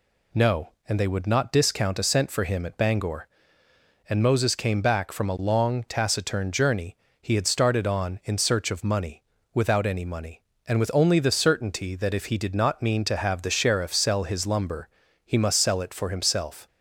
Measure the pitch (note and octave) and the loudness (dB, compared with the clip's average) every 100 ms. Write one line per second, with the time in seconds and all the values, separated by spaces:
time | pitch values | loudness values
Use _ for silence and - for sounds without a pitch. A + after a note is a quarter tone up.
0 | _ _ _ A2+ A#2 F2 - _ - G#2 | _ _ _ 4 4 4 -6 _ -4 0
1 | G2 F#2 G2 A#2+ C3 C#3+ C#3+ - G2 F#2+ | 0 0 2 0 2 2 2 0 -2 -2
2 | G2 C3+ C#3 - F2+ F#2+ F2 - A2 G#2+ | 0 0 0 -4 -2 -2 -4 0 0 2
3 | F2+ D2+ - _ _ _ _ _ _ _ | -2 -8 -12 _ _ _ _ _ _ _
4 | _ G#2 A#2 C3+ B2 - A#2 G#2 A#2 G#2+ | _ 2 4 4 2 0 0 2 2 0
5 | F#2 - G2+ F#2 G2 A2+ A#2 B2 A2+ - | -2 -4 -4 -2 0 2 2 -2 -4 -2
6 | A2 - - G2+ F#2+ F2+ C#3 G#2 E2+ - | -2 -2 -2 -4 -2 0 0 0 -6 -14
7 | _ _ - G#2+ F#2+ - B2 A#2+ G2+ G2 | _ _ 0 0 2 2 2 2 0 -2
8 | F2+ F#2 - G#2 - A#2 - F#2+ G#2 G#2 | -4 -6 -4 -2 0 0 -2 -4 -2 -2
9 | E2+ D2 _ _ _ A#2+ A2+ G#2 G2+ F#2 | -4 -12 _ _ _ -2 2 2 2 -4
10 | F2 E2+ D#2+ D#2+ _ _ - A2+ A2 D3 | -6 -8 -10 -16 _ _ -2 0 2 4
11 | E3 E3+ C3+ - D#3+ D#3+ A2+ - F#2+ F#2 | 6 4 4 2 2 2 -2 -6 -8 -4
12 | G2+ G2 - G#2+ G2+ G2 A#2+ - A#2 A2 | -2 -2 -2 -2 0 2 0 2 -2 0
13 | G#2+ G2 G2+ F#2 F#2 - B2 G2+ F2 - | 0 -2 -2 -2 -2 0 2 2 0 -2
14 | - G2+ F2+ F#2+ F#2+ G#2+ F#2 D#2+ - _ | 0 0 -2 -4 -2 -2 -2 -6 -10 _
15 | _ _ _ A#2+ G#2+ - - F#2+ F2+ - | _ _ _ 2 2 2 0 0 -4 -6
16 | F#2+ F#2 - G2+ D2+ - - _ | -4 -2 -2 -2 -6 -12 -20 _